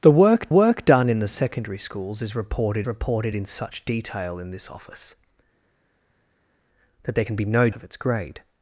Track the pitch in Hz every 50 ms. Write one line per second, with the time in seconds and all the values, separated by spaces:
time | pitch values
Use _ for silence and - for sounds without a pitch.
0 | - 160 147 156 190 208 226 220 - - 160 196 208 226 233 - - - 139 127
1 | 123 123 113 110 107 101 - - 143 123 - 123 110 104 98 95 - - - 101
2 | 95 98 107 104 113 104 110 117 101 - - - 117 107 104 107 101 120 110 -
3 | - - 120 110 113 113 104 104 98 - - - 120 - - - _ - 117 113
4 | 107 - - 104 92 90 87 90 90 90 92 92 - - 87 87 - - - -
5 | - - - _ _ _ _ _ _ _ _ _ _ _ _ _ _ _ _ _
6 | _ _ _ _ _ _ _ _ _ _ _ _ _ _ _ _ _ _ _ _
7 | - - 113 117 107 - 110 101 104 104 110 120 123 117 98 - - - - -
8 | - 127 120 110 90 71 - - _ _ _ _